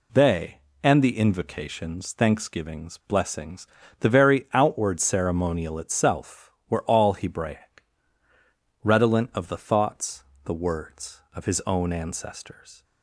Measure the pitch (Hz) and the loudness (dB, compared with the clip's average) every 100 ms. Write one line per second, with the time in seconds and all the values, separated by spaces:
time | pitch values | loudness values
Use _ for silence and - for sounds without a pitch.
0 | _ 127 139 90 82 - _ _ 143 143 | _ 4 4 2 -6 -16 _ _ 4 4
1 | 131 110 107 87 - - 73 - 82 85 | 4 4 2 2 -6 -10 -12 -10 -10 -10
2 | - - 113 110 - 85 78 78 82 - | -12 0 2 2 -2 -8 -8 -10 -12 -18
3 | _ 98 95 - 78 90 - _ - _ | _ -2 -2 -8 -12 -16 -20 _ -20 _
4 | 117 127 139 139 - 127 151 - 104 87 | 2 6 6 2 0 0 0 0 -2 -2
5 | - 98 90 87 87 85 80 80 - - | -2 0 0 0 -2 -4 -6 -8 -8 0
6 | 147 82 - - - _ _ 110 - 113 | 0 0 -8 -20 -20 _ _ -4 2 4
7 | 104 95 90 85 78 - _ _ _ _ | 4 2 -6 -6 -8 -10 _ _ _ _
8 | _ _ _ _ _ _ _ _ 107 110 | _ _ _ _ _ _ _ _ 2 4
9 | 117 113 120 - 82 85 - 107 104 - | 4 2 0 -6 -8 -12 0 0 0 -4
10 | - - _ _ - 82 87 80 76 _ | -12 -12 _ _ -8 -4 -2 -4 -8 _
11 | - - _ - 104 90 - 92 87 85 | -18 -18 _ -8 -4 -4 -2 -2 -2 -4
12 | 82 - - - - - - - _ _ | -6 -10 -12 -14 -18 -20 -20 -20 _ _